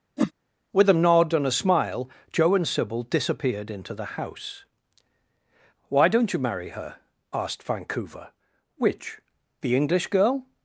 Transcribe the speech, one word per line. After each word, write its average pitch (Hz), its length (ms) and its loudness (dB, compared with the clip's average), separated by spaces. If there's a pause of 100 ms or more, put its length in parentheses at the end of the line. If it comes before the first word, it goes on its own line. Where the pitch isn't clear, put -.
(720)
With 196 160 6
a 190 40 6
nod 165 400 4
and 147 120 0
a 135 60 0
smile 127 580 0 (220)
Joe 170 240 2
and 180 100 0
Sybil 117 380 -4
disappeared 120 640 -4
into 101 240 -10
the 104 220 -8
house. - 480 -10 (1300)
"Why 143 180 4
don't 220 260 2
you 165 60 -2
marry 98 300 -4
her?" - 300 -12 (340)
asked 104 280 -6
Vancouver. 90 720 -8 (460)
"Which? - 420 -4 (400)
The 120 160 0
English 147 320 0
girl?" 240 400 0 (180)